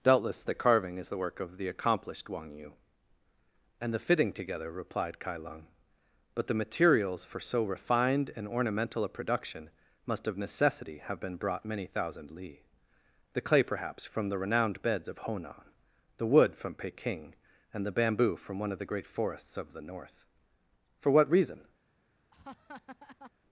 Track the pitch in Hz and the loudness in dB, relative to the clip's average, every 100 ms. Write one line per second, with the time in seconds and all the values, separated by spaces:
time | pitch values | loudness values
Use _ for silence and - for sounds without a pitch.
0 | 127 127 107 - - 95 123 113 92 90 | 8 6 6 -4 -4 2 6 6 4 -8
1 | 87 98 90 - 90 90 95 90 117 107 | -6 -2 -2 -2 -8 -4 -6 0 2 2
2 | - 82 - 87 78 73 73 73 _ _ | -2 -12 -8 -8 -8 -12 -14 -18 _ _
3 | _ _ _ _ _ _ _ _ 120 113 | _ _ _ _ _ _ _ _ -2 -2
4 | - 170 113 - 87 87 80 87 85 104 | 2 4 4 0 -6 -4 -4 -8 -6 -4
5 | 85 - 92 85 78 80 80 _ _ _ | -4 -4 -6 -6 -8 -12 -16 _ _ _
6 | _ _ _ - - 110 107 - 170 127 | _ _ _ -6 0 0 -2 4 6 6
7 | 98 92 - 98 - 123 104 92 - 120 | 2 -4 -8 -12 -2 0 0 -4 2 4
8 | 127 139 139 - 104 120 117 104 113 117 | 4 2 -2 -6 -4 0 0 0 -2 -2
9 | 101 - 95 120 - 82 78 _ _ _ | -2 -4 -2 -2 -2 -12 -14 _ _ _
10 | - 110 110 95 101 - 147 - - 76 | -4 -2 -2 -4 -6 2 2 2 -12 -12
11 | - 95 95 87 101 90 107 107 90 107 | -10 -8 -6 -4 -4 -4 -4 -6 -4 -4
12 | 85 82 76 82 92 71 _ _ _ _ | -4 -6 -14 -12 -14 -14 _ _ _ _
13 | _ _ _ 127 - 147 120 98 87 - | _ _ _ -6 4 4 4 -2 -6 -10
14 | - - 101 98 95 117 113 95 120 101 | -8 -4 -2 -2 0 0 0 0 -2 -2
15 | 90 - - 104 76 - - _ _ _ | -4 -10 -6 -6 -8 -14 -20 _ _ _
16 | _ _ 113 147 110 - 95 82 95 - | _ _ 6 6 6 2 -10 -8 -10 -6
17 | 120 87 76 - _ _ _ 107 101 95 | -6 -6 -10 -20 _ _ _ -4 -2 2
18 | 113 107 120 82 - 98 104 92 98 104 | 2 4 2 2 -6 -6 -4 -4 -4 -6
19 | - - 107 78 - - 78 80 76 90 | -6 -4 -4 -4 -10 -10 -10 -12 -10 -12
20 | - _ _ _ _ _ _ _ _ _ | -12 _ _ _ _ _ _ _ _ _
21 | 147 143 143 180 143 80 - _ _ _ | 4 6 6 4 2 -4 -18 _ _ _
22 | _ _ _ _ 269 - _ 285 - 254 | _ _ _ _ -18 -18 _ -18 -16 -20
23 | 285 269 262 _ _ | -20 -20 -20 _ _